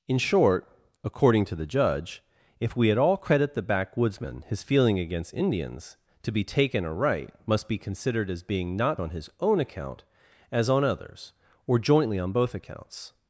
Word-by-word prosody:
"'In 130 - +1
short,' 130 - +4 0.4
according 110 -6 +4
to 95 - -8
the 80 -1 -6
judge, 75 - -1 0.4
'if 115 0 -4
we 115 -3 +4
at 105 - +1
all 190 - +4
credit 145 -6 +2
the 115 - -3
backwoodsman, 95 - -2
his 105 - -6
feeling 125 -8 +3
against 85 -1 -6
Indians, 60 0 -4 0.3
to - - -4
be 105 -1 0
taken 125 -3 0
aright, 80 0 -1
must 110 -1 0
be 110 - -2
considered 105 +2 -4
as 90 -2 -6
being 90 -2 -4
not 95 - 0
on 85 -3 -5
his 85 0 -10
own 200 +1 +3
account 70 - -8 0.5
as 115 +1 +1
on 135 +2 +4
others', 135 - -4 0.3
or 125 -2 +3
jointly 145 -4 +3
on 90 +1 -4
both 125 +1 +1
accounts. 100 - -12
110 Hz, 175 wpm, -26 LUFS, 90-130 Hz, 0.5 s, short